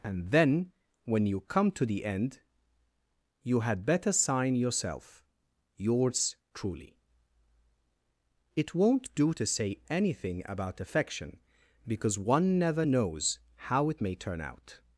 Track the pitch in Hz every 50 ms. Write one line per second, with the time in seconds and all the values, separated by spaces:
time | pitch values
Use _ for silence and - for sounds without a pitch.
0 | - 110 95 90 87 90 123 156 165 139 139 170 180 180 _ _ _ _ _ _
1 | _ 120 113 110 107 101 98 95 - _ - 190 202 202 185 - 143 113 104 98
2 | 95 104 98 95 113 135 - - _ _ _ _ _ _ _ _ _ _ _ _
3 | _ _ _ _ _ _ _ _ _ 120 123 120 110 120 110 95 95 135 165 180
4 | - 208 185 - - - 135 131 127 131 131 123 123 123 117 - - 92 73 64
5 | - - - - _ _ _ _ _ _ _ _ _ _ _ - 95 107 120 123
6 | 127 127 123 - - - - _ _ _ _ - - 98 82 65 - - _ _
7 | _ _ _ _ _ _ _ _ _ _ _ _ _ _ _ _ _ _ _ _
8 | _ _ _ _ _ _ _ _ _ _ _ 156 151 - - 170 196 226 269 262
9 | - - _ - 147 160 160 - 117 98 - - 113 98 101 - _ - 147 180
10 | 208 190 147 - - 95 87 90 85 - 98 92 95 92 - - - - - 156
11 | - - - - 80 73 - - _ _ _ _ _ _ _ _ _ 120 110 -
12 | - 110 98 101 95 107 131 156 180 190 185 180 175 165 156 160 160 147 131 127
13 | 110 90 78 78 - - - - - _ _ - - - 123 135 147 156 151 -
14 | 110 95 92 - - 104 90 82 78 65 62 - _ - - - _ _ _